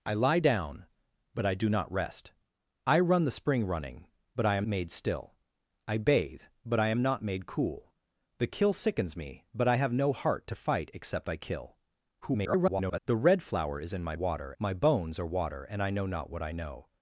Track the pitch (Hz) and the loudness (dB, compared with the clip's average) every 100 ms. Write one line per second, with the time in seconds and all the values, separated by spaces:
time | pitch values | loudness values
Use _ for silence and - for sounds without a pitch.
0 | - 107 127 170 156 107 78 62 - _ | -2 0 2 4 4 2 -2 -8 -18 _
1 | _ _ _ - 98 95 110 107 - 92 | _ _ _ -2 0 2 2 2 0 -2
2 | 90 - - _ _ _ _ _ - 156 | -4 -6 -14 _ _ _ _ _ 2 4
3 | 175 180 151 - - 131 98 85 71 62 | 4 4 2 0 0 0 0 -2 -4 -12
4 | - _ _ - 107 101 107 98 87 - | -20 _ _ 0 2 2 0 -2 -2 -2
5 | 113 76 - _ _ _ _ _ - 110 | -2 -4 -6 _ _ _ _ _ -4 0
6 | 107 135 76 - - _ 117 113 110 113 | 2 2 0 -10 -20 _ -2 2 2 2
7 | 131 120 107 95 95 - 104 69 - _ | 0 -2 -4 -4 -4 -2 -2 -4 -14 _
8 | _ _ _ _ 120 - 202 190 220 - | _ _ _ _ -4 2 2 4 0 0
9 | 90 85 71 62 _ 110 120 123 135 120 | -4 -4 -10 -12 _ 0 2 4 2 2
10 | 139 131 - 107 - 113 - 110 80 - | 2 0 -2 -2 -6 -6 -2 -2 -4 -6
11 | - 90 - 82 - 78 60 _ _ _ | -4 -4 -4 -6 -4 -6 -6 _ _ _
12 | _ _ - 120 95 185 180 131 95 85 | _ _ -2 0 2 2 2 2 0 -2
13 | - 113 147 190 - 98 76 73 85 95 | 0 4 4 4 0 -2 -2 -4 -6 -4
14 | 82 80 90 78 69 - 104 95 147 123 | -4 -2 -2 -2 -8 -4 -4 2 2 2
15 | 80 80 85 90 78 69 67 104 98 101 | -2 -4 -2 -2 -2 -4 -8 -4 -2 0
16 | 95 85 - 82 78 82 78 65 - _ | -2 -4 -6 -6 -6 -6 -8 -10 -16 _